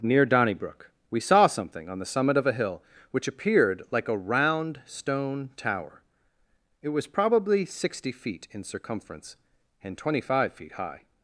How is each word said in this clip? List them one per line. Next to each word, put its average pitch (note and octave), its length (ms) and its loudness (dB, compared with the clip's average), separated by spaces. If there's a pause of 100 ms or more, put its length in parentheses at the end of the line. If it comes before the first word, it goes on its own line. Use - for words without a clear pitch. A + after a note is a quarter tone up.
Near C3 220 6
Donnybrook A2+ 640 2 (200)
we A#2 80 0
saw G3 260 8
something E2+ 440 -4
on F#2+ 100 -6
the F#2+ 60 -6
summit C3+ 320 2
of C#3 100 2
a B2+ 60 0
hill G2+ 280 -4 (300)
which C3 160 -2
appeared A#2+ 600 2
like A#2 180 -2
a A2+ 80 -2
round C#3+ 720 -2
stone C#3 720 -6
tower. F#2 480 -6 (760)
It D3 80 -6
was D3+ 180 -2
probably G#3 580 2
sixty - 460 -6
feet - 400 -10
in G2+ 120 -10
circumference - 720 -10 (460)
and F#2+ 160 -10
twenty D3+ 240 -2
five C3 320 0
feet D#2 200 -18
high. E2 280 -10 (220)